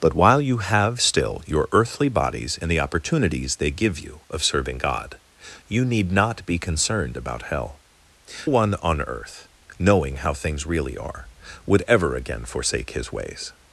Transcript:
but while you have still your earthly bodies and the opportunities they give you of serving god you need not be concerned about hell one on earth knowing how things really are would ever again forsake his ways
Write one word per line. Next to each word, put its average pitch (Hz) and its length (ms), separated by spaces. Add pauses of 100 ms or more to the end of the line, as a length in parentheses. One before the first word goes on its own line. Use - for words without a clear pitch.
but 78 140
while 110 260
you 131 160
have 107 420
still 57 460
your 76 260
earthly 117 380
bodies 64 520
and 85 100
the 80 80
opportunities 73 760
they 76 120
give 80 300
you 73 220 (100)
of 78 140
serving 67 320
god 60 420 (480)
you 113 160
need 110 280
not 104 340
be 85 120
concerned 80 600
about 60 260
hell - 380 (640)
one 110 320
on 80 260
earth - 460 (300)
knowing 85 400
how 76 140
things 73 320
really 73 320
are - 320 (380)
would 98 220
ever 87 260
again 62 300
forsake - 480
his 58 200
ways - 420 (180)